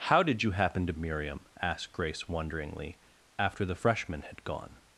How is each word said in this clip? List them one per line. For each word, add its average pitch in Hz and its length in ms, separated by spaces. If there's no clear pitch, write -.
"How 170 180
did 127 180
you 113 80
happen 92 380
to 85 60
Miriam?" 76 520
asked - 320
Grace 80 340
wonderingly, 78 680
after 98 280
the 90 100
freshman 98 460
had - 240
gone. - 320